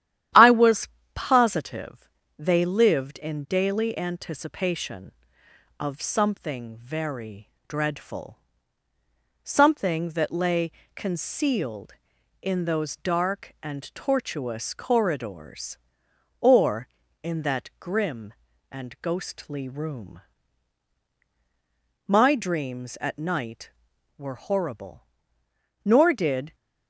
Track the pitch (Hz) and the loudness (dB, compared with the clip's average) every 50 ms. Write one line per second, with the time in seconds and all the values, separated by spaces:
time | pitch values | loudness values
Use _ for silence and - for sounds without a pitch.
0 | _ _ _ _ _ _ - 202 226 247 247 220 233 226 220 - - - _ _ | _ _ _ _ _ _ 10 10 10 10 10 8 6 4 4 2 -4 -12 _ _
1 | _ _ _ - - - 262 247 240 214 - 165 - - - 104 92 - - - | _ _ _ -12 0 4 6 6 6 4 2 -4 -8 -6 -10 -10 -10 -10 -16 -20
2 | _ _ _ _ _ _ _ - 151 180 175 170 175 175 185 214 233 220 165 135 | _ _ _ _ _ _ _ -4 0 2 2 2 2 0 2 4 4 4 4 2
3 | 131 135 - - 151 156 151 151 143 _ 185 185 190 196 196 214 220 226 - - | -2 -6 -12 -10 -8 -6 -6 -6 -6 _ -2 0 0 0 -2 -2 -2 -4 -4 -4
4 | 175 175 175 175 - - 156 - - 151 - - 190 180 170 - - - 117 92 | -6 -6 -6 -8 -8 -10 -10 -10 -10 -14 -6 -4 -2 -2 -2 -4 -6 -10 -10 -12
5 | 95 85 _ _ _ _ _ _ _ _ - _ _ _ _ _ 147 147 139 - | -14 -16 _ _ _ _ _ _ _ _ -20 _ _ _ _ _ -6 -6 -6 -6
6 | - - - 220 208 208 202 - - 160 135 123 120 113 110 113 120 120 156 160 | -10 -4 0 0 0 0 0 -4 -8 -8 -8 -8 -10 -12 -14 -16 -12 -8 -6 -6
7 | 160 151 139 123 113 110 101 98 104 _ _ _ _ _ - 147 151 151 147 - | -4 -6 -6 -8 -10 -10 -12 -14 -18 _ _ _ _ _ -4 -2 -2 -2 -4 -6
8 | - - 117 90 - - - _ _ _ _ _ _ _ _ _ _ _ _ _ | -12 -10 -10 -10 -10 -12 -18 _ _ _ _ _ _ _ _ _ _ _ _ _
9 | _ _ _ _ _ _ _ _ _ - - - 285 302 302 - - 180 165 160 | _ _ _ _ _ _ _ _ _ -2 4 6 6 6 6 2 -2 -2 -2 -2
10 | 170 170 156 165 151 - - 175 180 175 175 170 170 165 _ - _ _ _ - | -4 -4 -2 -2 -2 -2 0 -2 0 0 0 0 -2 -4 _ -16 _ _ _ -6
11 | - 196 180 160 - - - - 302 285 262 214 151 120 110 101 98 - - _ | -4 -4 -4 -4 -6 -10 -6 -2 -2 0 0 0 -2 -4 -6 -10 -12 -14 -20 _
12 | _ _ _ _ _ _ _ _ - 190 190 180 175 165 165 156 156 151 - _ | _ _ _ _ _ _ _ _ -4 -4 -2 -2 0 0 0 -2 -2 -4 -8 _
13 | _ 185 175 175 180 185 196 _ - - _ _ - 151 143 143 - - _ - | _ -2 0 0 0 -2 -4 _ -10 -20 _ _ -10 -10 -10 -8 -10 -14 _ -6
14 | - - 269 262 _ - - 156 131 120 110 113 - - - - - - 247 233 | 0 0 0 0 _ -4 -6 -6 -4 -4 -6 -6 -8 -10 -10 -12 -2 0 2 2
15 | 214 185 151 127 127 104 92 82 76 65 - - - - - _ _ _ _ _ | 2 0 -2 -2 -6 -10 -10 -12 -16 -16 -14 -14 -14 -14 -16 _ _ _ _ _
16 | _ _ _ _ _ _ _ _ - 254 262 214 165 127 107 113 131 _ _ _ | _ _ _ _ _ _ _ _ 6 8 8 8 6 4 0 -2 -8 _ _ _
17 | _ _ _ _ - 170 165 160 143 147 135 127 _ - _ _ - 180 185 220 | _ _ _ _ -8 -6 -6 -2 -2 -2 -2 -2 _ -10 _ _ -10 -4 -2 -2
18 | 214 175 127 113 110 104 - _ _ _ _ _ _ _ - 135 127 123 - _ | -2 -2 -4 -8 -12 -14 -16 _ _ _ _ _ _ _ -12 -10 -10 -10 -12 _
19 | - 170 170 185 - - - - - - 147 143 135 131 131 143 156 160 143 120 | -4 -4 -4 -4 -4 -10 -14 -16 -12 -10 -8 -8 -8 -8 -8 -6 -6 -6 -6 -8
20 | 101 90 85 85 _ _ _ _ _ _ _ _ _ _ _ _ _ _ _ _ | -12 -14 -16 -20 _ _ _ _ _ _ _ _ _ _ _ _ _ _ _ _
21 | _ _ _ _ _ _ _ _ _ _ _ _ _ _ _ _ _ _ _ _ | _ _ _ _ _ _ _ _ _ _ _ _ _ _ _ _ _ _ _ _
22 | _ - 196 208 240 277 302 240 202 185 175 156 143 127 123 123 123 120 - - | _ 2 4 6 6 6 4 0 -2 -2 -2 -2 -2 -4 -6 -8 -10 -12 -10 -6
23 | - 143 - - 151 175 180 151 120 113 117 _ - - _ _ _ _ _ _ | -8 -6 -6 -4 -4 -4 -4 -4 -4 -6 -12 _ -20 -20 _ _ _ _ _ _
24 | _ _ _ - 143 139 131 - - - 202 196 180 147 117 - 101 92 - - | _ _ _ -12 -10 -10 -10 -10 -4 -2 -2 -2 -2 -4 -8 -10 -14 -16 -16 -20
25 | _ _ _ _ _ _ _ _ _ _ _ _ _ _ _ _ _ 196 220 269 | _ _ _ _ _ _ _ _ _ _ _ _ _ _ _ _ _ 6 8 8
26 | 320 349 294 214 185 147 135 127 143 156 _ _ _ _ _ _ _ | 8 6 4 2 0 0 0 -2 -6 -8 _ _ _ _ _ _ _